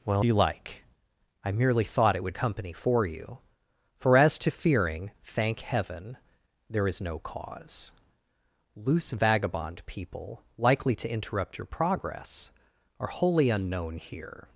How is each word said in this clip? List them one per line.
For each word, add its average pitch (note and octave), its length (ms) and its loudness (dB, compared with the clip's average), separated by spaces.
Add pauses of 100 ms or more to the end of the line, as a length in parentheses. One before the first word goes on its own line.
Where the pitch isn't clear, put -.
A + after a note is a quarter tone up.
"Well, G2+ 220 2
you A#2 100 4
like. - 500 0 (600)
I G2+ 100 -2
merely A#2 320 2
thought G#2+ 320 2
it F#2+ 60 -6
would F#2+ 120 -8
company G2 400 -4
for A#2+ 340 0
you; E2+ 320 -10 (580)
for B2+ 200 6
as D3 220 8
to - 120 0
fearing, G2 640 0 (100)
thank A2 380 -2
heaven, G2+ 560 -6 (520)
there G#2 200 2
is F2+ 120 -2
no E2 200 -6
cause. - 720 -8 (840)
Loose C3+ 380 0
vagabond G2+ 760 0
people, F#2 560 -12 (160)
likely B2 380 2
to A#2+ 160 -6
interrupt G2+ 460 -4
your G2 80 -10
progress, - 840 -4 (480)
are A#2 80 -4
wholly E3 440 2
unknown F2+ 480 -2
here." - 580 -14